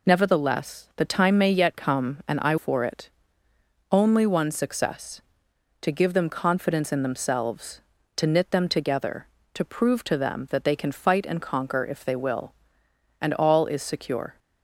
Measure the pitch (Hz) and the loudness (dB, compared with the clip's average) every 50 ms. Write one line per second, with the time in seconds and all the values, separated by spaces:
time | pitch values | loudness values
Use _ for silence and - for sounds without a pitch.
0 | _ 185 180 175 202 190 185 156 143 135 123 123 147 - - - - _ _ - | _ 4 6 6 6 4 4 2 2 0 0 -2 -4 -8 -16 -18 -20 _ _ -4
1 | 156 - - - 190 190 202 202 196 196 196 180 175 170 _ - - 151 139 135 | -2 0 2 2 4 4 6 4 4 4 4 4 2 2 _ -2 -2 0 0 0
2 | 127 123 143 143 - - 151 139 - 147 156 160 - - 135 127 120 110 - - | 0 -4 -6 -8 -4 -4 -4 0 0 0 0 0 -2 -2 -2 -2 -2 -4 -6 -10
3 | - _ _ _ _ _ _ _ _ _ _ _ _ _ _ _ _ _ 196 196 | -20 _ _ _ _ _ _ _ _ _ _ _ _ _ _ _ _ _ 2 4
4 | 214 220 220 220 220 214 185 165 151 151 151 - - - - - - - - - | 4 4 4 4 2 2 2 0 0 0 -2 -4 -6 -6 -2 -4 -4 -4 -4 -10
5 | - - - - _ _ _ _ _ _ _ _ _ _ _ _ - 165 147 - | -16 -18 -18 -20 _ _ _ _ _ _ _ _ _ _ _ _ -6 -6 0 0
6 | 175 180 180 190 170 156 - - - 175 175 185 - - 165 156 151 - 151 139 | 0 2 2 0 0 0 -4 0 0 0 0 2 0 -2 -2 -2 -2 -2 -2 -2
7 | 135 131 127 - - - 127 123 117 117 107 - - - - - _ _ _ _ | -2 -4 -4 -4 -2 -2 0 0 0 -4 -6 -8 -12 -18 -18 -20 _ _ _ _
8 | _ _ _ - 165 156 156 175 185 _ - 180 180 175 - 170 147 147 139 139 | _ _ _ -2 0 2 2 2 2 _ 0 0 0 0 -2 -2 0 0 -2 -2
9 | - - - - - _ _ _ _ _ _ - 180 _ - - 233 240 247 233 | -2 -6 -8 -10 -14 _ _ _ _ _ _ -6 -6 _ -2 0 2 2 2 0
10 | - - 170 139 135 131 - - 135 - - 135 - 147 147 - - 143 139 - | 0 -2 -2 0 0 -4 -4 -6 -6 -4 -4 -2 0 0 -2 0 -2 -6 -6 0
11 | - 190 185 196 - - 165 170 - - - 131 131 131 - 131 - - 139 - | 0 2 2 2 -2 -4 -8 -8 -6 -4 -4 -4 -4 -2 -2 -4 -2 -4 -8 -8
12 | - - 127 123 131 139 117 - - - _ _ _ _ _ _ _ _ _ _ | -4 -4 -4 -2 -2 -2 -4 -4 -6 -10 _ _ _ _ _ _ _ _ _ _
13 | _ _ _ _ 156 151 - - 156 156 156 160 160 - 147 139 - - - - | _ _ _ _ -4 -2 0 2 4 4 4 4 4 0 -4 -6 -6 -8 -8 -8
14 | - - 131 104 - - - _ _ _ _ _ | -6 -6 -6 -6 -6 -10 -14 _ _ _ _ _